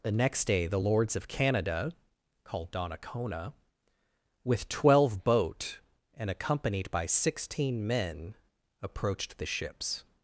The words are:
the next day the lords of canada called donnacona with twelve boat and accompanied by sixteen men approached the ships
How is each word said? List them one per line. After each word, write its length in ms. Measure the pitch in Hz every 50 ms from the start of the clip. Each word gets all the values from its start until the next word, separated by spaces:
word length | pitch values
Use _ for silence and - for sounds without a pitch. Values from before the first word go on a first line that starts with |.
| -
the 80 | 113
next 340 | 104 110 127 135 - - -
day 220 | - 104 90 85
the 120 | 82 98 98
lords 380 | 92 104 107 110 113 107 -
of 120 | 101 - -
canada 640 | - - 135 135 127 104 90 92 80 82 104 160 - _ _ _ _ _ _ _ _ _ _
called 280 | - - 92 82 85
donnacona 800 | - 92 90 85 82 - - - - 120 120 113 85 82 82 120 - _ _ _ _ _ _ _ _ _ _ _ _ _ _ _ _ _ _
with 240 | 123 123 - - -
twelve 560 | - - - 147 139 143 143 127 107 95 -
boat 560 | 120 117 117 92 78 - - - - - - _ _ _ _ _ _ _
and 160 | - 110 98
accompanied 600 | 90 - - - 151 143 - 117 98 95 95 -
by 160 | - 87 85
sixteen 800 | 87 - - - 165 - - - - - - 143 135 123 113 104
men 480 | 107 123 123 98 87 76 78 82 107 110 _ _ _ _ _ _ _ _ _
approached 560 | - 98 _ - - 101 95 - - - - -
the 80 | 90
ships 580 | - - - - 73 - _ - - - - - _ _ _